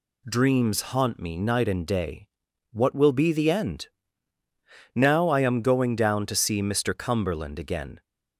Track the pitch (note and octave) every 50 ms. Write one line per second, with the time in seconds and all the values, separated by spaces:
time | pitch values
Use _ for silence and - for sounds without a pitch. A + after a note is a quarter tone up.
0 | _ _ _ _ _ A#2+ G#2+ A#2+ B2+ C3+ C3+ B2+ A#2+ A2 G2+ - - - - C3
1 | C3 A#2+ - - F2 E2+ E2 E2+ G2 A2+ A#2+ B2 A#2+ G#2 F#2+ F2+ E2 - G2+ F#2
2 | E2+ D2+ - - - _ _ _ _ _ _ _ _ _ - G#2 A#2+ C3+ - C#3
3 | C#3+ D3 C3 B2 D#3 E3+ D#3 D#3+ D3+ D#3+ E3+ G#3+ G3 G#2+ D2+ D2+ - _ _ _
4 | _ _ _ _ _ _ _ _ _ _ _ _ _ _ - - - _ _ A#2+
5 | C3 C#3+ D3+ E3 F3 E3+ D3 C3+ C3+ B2 B2 A#2+ A2 C3 B2+ B2+ B2+ B2 A#2 G#2+
6 | A2+ G#2+ G#2 G#2 G#2 - G#2+ - - - A2 G2+ G2+ G2+ G2+ - - - F#2+ -
7 | - - A#2+ A2+ G2+ F#2 E2+ D#2 D#2+ C#2+ D2 D#2+ D#2 - F#2 D#2 C#2 C2+ A#1+ -
8 | _ _ _ _ _ _ _